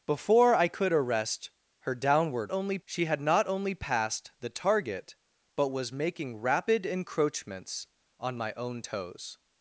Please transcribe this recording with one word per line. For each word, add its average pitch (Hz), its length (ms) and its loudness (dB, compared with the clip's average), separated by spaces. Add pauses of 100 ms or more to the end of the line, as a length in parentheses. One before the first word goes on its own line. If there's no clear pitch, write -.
Before 226 500 6
I 170 120 4
could 185 240 0
arrest 120 600 0 (280)
her 131 160 -4
downward 135 560 2
only, 196 340 -4
she - 200 -2
had 156 160 -2
not 165 260 4
only 196 280 -2
passed 113 560 -4 (100)
the 120 80 -6
target, 147 680 -2 (400)
but 143 140 2
was 131 240 -4
making 143 440 -6
rapid 170 480 0
encroachments 147 1000 -4 (320)
on 123 180 -6
my 110 160 -4
own 120 300 -6
toes. - 560 -10 (240)